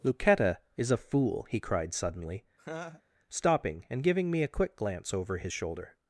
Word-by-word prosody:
"Lucetta 200 +10 +5 0.2
is 120 -1 -1
a 125 - +5
fool," 140 0 +1
he - - -3
cried 80 +1 -2
suddenly, 90 0 -4 0.8
stopping 80 +5 +1
and 125 +3 -4
giving 180 +1 +3
me 165 -2 +2
a 150 - +1
quick 190 +4 -1
glance 100 -3 -4
over 95 -1 -2
his 90 0 -7
shoulder. - - -6
110 Hz, 165 wpm, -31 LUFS, 90-150 Hz, 0.8 s, Lucetta